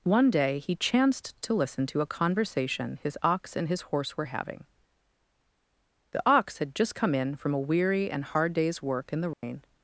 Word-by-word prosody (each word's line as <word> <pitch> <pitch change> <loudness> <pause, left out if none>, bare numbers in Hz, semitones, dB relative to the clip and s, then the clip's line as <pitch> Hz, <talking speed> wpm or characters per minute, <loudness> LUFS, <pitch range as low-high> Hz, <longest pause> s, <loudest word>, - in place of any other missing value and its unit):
One 235 +8 +6
day 140 - +2
he 145 +5 -3
chanced 260 +8 +2
to 230 - -1
listen 135 - 0
to 145 +2 -1
a 150 - -1
conversation 170 - -1
his 145 0 -4
ox 180 +2 +1
and 175 -3 -2
his 180 +1 -1
horse 145 +1 -4
were 155 -4 -5
having. 110 - -7 1.5
The - - -4
ox - - +5
had 145 -3 -4
just 220 +7 0
come 150 - +1
in 135 +1 -1
from 145 +1 -2
a 140 - 0
weary 180 +7 +1
and 140 0 -4
hard 165 +3 0
day's 165 0 0
work 130 -1 -4
in 150 - -2
the 175 0 -2
rain. 130 -1 -9
155 Hz, 195 wpm, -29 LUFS, 140-180 Hz, 1.5 s, One